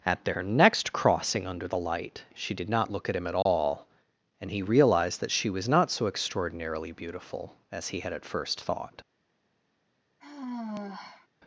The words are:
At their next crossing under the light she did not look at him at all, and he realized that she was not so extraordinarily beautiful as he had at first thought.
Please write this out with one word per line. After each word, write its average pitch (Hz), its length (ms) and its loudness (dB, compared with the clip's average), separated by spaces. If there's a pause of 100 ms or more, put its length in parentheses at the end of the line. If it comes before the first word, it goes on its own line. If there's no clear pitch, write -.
At 90 220 0
their 92 160 -2
next 123 520 4
crossing - 520 2
under 90 220 -6
the 92 100 -2
light 85 560 -4
she - 200 -8
did 92 160 -6
not 110 240 0
look 98 180 -4
at 95 80 -2
him 87 100 -2
at 85 80 -4
all, 85 520 4 (540)
and 98 100 -8
he 98 120 -2
realized 98 560 6
that - 120 -4
she - 200 0
was 95 180 -2
not 160 220 4
so 117 160 -2
extraordinarily 82 840 -4
beautiful 85 640 -10 (180)
as - 160 -8
he 92 100 -6
had 87 140 -6
at - 120 -8
first - 360 -4
thought. - 340 -6 (2500)